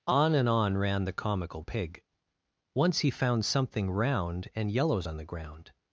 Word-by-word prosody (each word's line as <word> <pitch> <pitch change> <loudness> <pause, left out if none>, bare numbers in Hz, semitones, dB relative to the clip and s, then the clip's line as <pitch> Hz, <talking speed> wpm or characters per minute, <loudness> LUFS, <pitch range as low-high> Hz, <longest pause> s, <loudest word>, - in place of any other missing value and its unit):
On 150 +4 +5
and 130 -5 +4
on 110 -4 +2
ran 100 -1 0
the 95 - -4
comical 90 -6 -4
pig. 90 -3 -6 0.7
Once 165 +6 +3
he 145 - +3
found 120 -4 +1
something 115 -8 0
round 95 -5 -1
and 110 -2 -2
yellows 125 - +1
on 80 -2 -6
the 80 - -10
ground. 80 -1 -12
105 Hz, 170 wpm, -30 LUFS, 90-125 Hz, 0.7 s, On